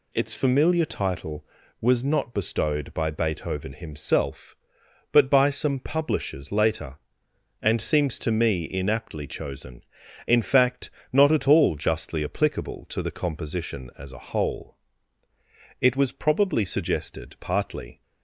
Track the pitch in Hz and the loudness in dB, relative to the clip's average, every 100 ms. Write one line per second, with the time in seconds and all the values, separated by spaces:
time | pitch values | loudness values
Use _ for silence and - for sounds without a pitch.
0 | _ 113 117 - 131 131 165 175 160 - | _ -4 -2 0 2 4 2 2 -2 -2
1 | 98 90 82 73 _ _ _ _ 113 123 | -2 -2 -6 -8 _ _ _ _ 2 2
2 | 131 151 - 104 - - 78 76 71 - | 2 0 0 -4 -2 0 0 0 -4 -2
3 | 80 76 80 76 87 76 73 65 80 76 | -2 0 -2 -2 -4 -4 -6 -10 -10 -6
4 | - 151 71 - - _ _ _ _ _ | 0 2 0 -6 -20 _ _ _ _ _
5 | _ - 131 139 139 - 147 139 - 156 | _ 2 4 4 4 2 0 -2 -4 -4
6 | 151 95 - 69 71 104 110 - 69 67 | 0 -2 -2 -10 -4 2 2 0 -10 -12
7 | _ _ _ _ _ _ 110 113 - 151 | _ _ _ _ _ _ 0 2 4 2
8 | 143 - - 110 117 92 82 92 95 110 | 2 0 0 2 2 2 -2 -2 0 -2
9 | - 78 73 - 76 69 69 62 _ _ | -4 -8 -8 -6 -6 -6 -10 -14 _ _
10 | - - - 120 - 131 123 _ - - | -20 -14 2 2 4 4 2 _ -12 -12
11 | - 131 143 156 135 160 120 76 - 78 | -2 4 4 4 4 6 4 2 0 0
12 | - 80 73 - 151 - 73 60 - - | -2 -2 -4 2 0 2 -6 -10 -6 -4
13 | 82 - 90 76 78 87 - 69 64 - | -4 -4 -4 -4 -6 -6 -6 -10 -12 -12
14 | 71 64 - 110 87 58 - _ _ _ | -12 -12 -6 -2 -2 -2 -12 _ _ _
15 | _ _ _ _ _ _ - _ 127 127 | _ _ _ _ _ _ -20 _ 0 2
16 | 139 - - 165 196 135 101 - 85 80 | -2 0 0 2 0 0 0 -2 0 -2
17 | - - 62 - - 95 101 76 60 - | -2 -10 -12 -14 -2 -2 -2 -8 -10 -16
18 | _ _ | _ _